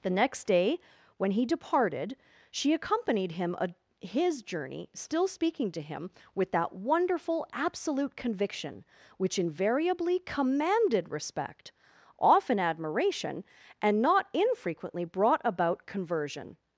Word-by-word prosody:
The 190 - -1
next 210 +9 +2
day, 205 - +4 0.4
when 195 0 +1
he 235 +5 +2
departed, 335 +4 0 0.3
she 290 +2 +2
accompanied 320 - 0
him 175 0 -3
a - - -1 0.3
his 285 - 0
journey, - - -8
still 335 +5 0
speaking 330 - -2
to 165 0 -7
him 155 +3 -9 0.2
with 190 -1 -1
that 170 -1 +1
wonderful 330 - 0
absolute 285 -4 -2
conviction 205 -5 -4 0.4
which 190 +1 0
invariably 280 - +1
commanded 305 - +2
respect, - - -7 0.5
often 260 - +6
admiration, 165 - -1 0.4
and 210 +1 +3
not 355 +9 +5
infrequently 180 - -1
brought 200 - +3
about 180 -6 0
conversion. 170 -7 -5
235 Hz, 120 wpm, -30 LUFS, -, 0.5 s, often